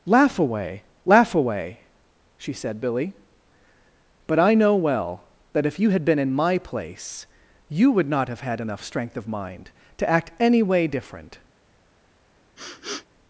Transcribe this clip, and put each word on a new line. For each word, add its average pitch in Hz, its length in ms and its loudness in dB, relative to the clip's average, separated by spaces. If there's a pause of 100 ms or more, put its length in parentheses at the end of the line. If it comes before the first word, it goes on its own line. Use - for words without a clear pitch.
Laugh 247 340 4
away, 104 440 -2 (220)
laugh 214 300 6
away," 110 460 -2 (560)
she - 160 -10
said;" 113 280 -8
billy 127 320 -2 (1160)
but 156 80 2
I 190 140 4
know 208 240 4
well 113 480 -2 (260)
that 147 140 0
if 147 120 -2
you 214 120 2
had 185 160 0
been 156 120 4
in 139 140 0
my 165 260 0
place, - 680 -10 (420)
you 214 240 2
would 185 160 2
not 139 220 -2
have 117 100 -10
had 117 220 -6
enough 107 200 -8
strength 120 360 -8
of 107 100 -10
mind 98 440 -10 (260)
to - 120 -2
act 165 300 0
any 233 240 4
way 180 240 2
different." 98 520 -10 (1900)